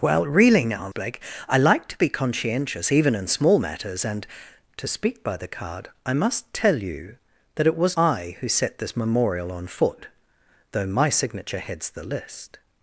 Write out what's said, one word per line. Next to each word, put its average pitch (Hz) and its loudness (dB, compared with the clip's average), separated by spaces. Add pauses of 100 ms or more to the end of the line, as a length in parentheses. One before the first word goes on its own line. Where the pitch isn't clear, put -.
Well, 156 2
really 180 6
now, 98 -4
Blake, 101 -8 (260)
I 131 2
like 165 4
to - -14
be 147 2
conscientious 123 -2
even 143 6
in 95 -2
small 165 4
matters, 92 -4
and, 104 -4 (520)
to 139 -6
speak - -4
by 101 -4
the 90 -8
card, 90 -10 (160)
I 127 0
must 180 -2
tell 196 2
you 92 -8 (400)
that 113 2
it - 4
was 175 0
I 104 0
who 120 -4
set - -2
this - -6
memorial 113 0
on 90 -8
foot, - -2 (640)
though 98 -2
my 127 2
signature 101 -4
heads - -10
the 80 -12
list. - -10 (240)